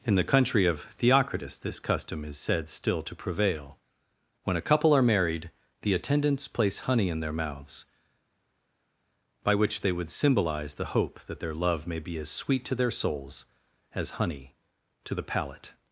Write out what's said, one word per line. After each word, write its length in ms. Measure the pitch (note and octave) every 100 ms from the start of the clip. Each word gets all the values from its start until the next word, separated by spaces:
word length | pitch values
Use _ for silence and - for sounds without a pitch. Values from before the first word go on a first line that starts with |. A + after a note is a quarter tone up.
In 120 | -
the 160 | F#2+ F2
country 340 | C3+ C3 G#2+
of 160 | F2+ D#2 - -
Theocritus 640 | A#2+ C3+ C3+ F2 C#2+ -
this 200 | - -
custom 460 | - E2 - D#2+
is 100 | D2+
said 320 | D2 - F2 D#2
still 360 | - - E2+
to 100 | D#2
prevail: 640 | - - E2+ G#2 D#2 C#2+ - _ _ _ _ _ _
when 120 | - F2
a 100 | -
couple 260 | D3+ D#3+
are 100 | C#3+
married 480 | B2 G#2 F2 E2 D#2+ _ _ _
the 100 | G#2+
attendants 540 | F#2 - D3 D3 C#3 -
place 420 | - G#2 - -
honey 180 | B2 F#2+
in 120 | D#2+
their 120 | D#2
mouths, 540 | D#2+ D#2 C#2 C#2 - - _ _ _ _ _ _ _ _ _ _ _ _ _ _ _
by 100 | G#2+
which 280 | G#2 G#2 -
they 100 | G2
would 180 | F2 E2
symbolize 680 | - D3 A#2 E2+ D2+ D2+ -
the 180 | F#2
hope 260 | A#2+ F2 - -
that 140 | E2
their 140 | E2
love 320 | D#2 F2 D#2+ E2
may 140 | E2
be 160 | D#2 D#2+
as 140 | D2+
sweet 340 | - - C3
to 120 | - B2
their 140 | B2
souls 540 | - F#2 D2 C#2 - - _ _ _ _
as 180 | - D#2+
honey 440 | - G2+ C#2+ C2 _ _ _ _ _
to 100 | -
the 80 | F2
palate. 520 | D#2 G2 C#2+ C#2 - _ _